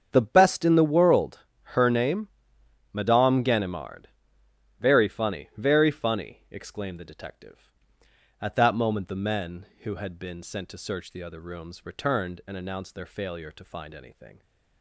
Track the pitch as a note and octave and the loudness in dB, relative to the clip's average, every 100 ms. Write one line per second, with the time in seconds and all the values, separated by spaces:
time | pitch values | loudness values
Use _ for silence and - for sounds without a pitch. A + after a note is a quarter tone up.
0 | _ C3 G#2+ F#3 F#3 - E3+ E3 D#3 D#3+ | _ 0 6 6 6 4 4 4 4 4
1 | F3+ B2 C#2 - _ _ - - B2 A#2 | 6 4 2 -10 _ _ -6 2 2 2
2 | B2 G3 G#3+ _ _ _ _ _ _ G#2 | 0 -2 -8 _ _ _ _ _ _ -6
3 | G#2 A#2+ C3 C3 B2 A2+ F#2+ F2 A1+ G1+ | 2 4 6 4 2 0 0 -6 -10 -16
4 | - _ _ _ _ _ _ _ B2 C#3 | -20 _ _ _ _ _ _ _ 4 4
5 | G#2 - A2 E2 C#2 - B2 D3+ D#3 D3 | 2 -2 -4 -4 -12 -4 2 4 2 0
6 | A2+ A2 B1+ - _ G2+ - - G2 F2 | -4 -4 -6 -16 _ -16 -12 -10 -8 -10
7 | E2 D#2+ - _ - - _ _ _ _ | -16 -14 -16 _ -20 -20 _ _ _ _
8 | _ _ _ _ G#2 - A#2+ G#2+ A2+ G#2+ | _ _ _ _ -6 4 4 4 0 -2
9 | F2+ F#2+ G#2 G#2+ F2 F2 F#2+ _ A2 F#2 | -4 -4 -2 -4 -6 -12 -18 _ -10 -8
10 | G2 F2 F#2 F2 - G#2 F#2 F#2+ - F#2+ | -10 -10 -12 -12 -10 -12 -12 -14 -8 -8
11 | - F2+ E2+ E2 F2 F2 E2 F2 - - | -8 -14 -12 -14 -12 -12 -12 -14 -16 -6
12 | C#3+ B2+ F2+ F2 - F#2+ F#2 F#2+ F#2+ F#2+ | -2 0 -2 -8 -12 -10 -8 -8 -10 -14
13 | F2+ - F#2+ E2+ D#2 - - F2 D2+ C#2+ | -12 -8 -8 -8 -12 -18 -16 -14 -14 -16
14 | C2 _ G#1 - _ _ _ _ | -20 _ -20 -20 _ _ _ _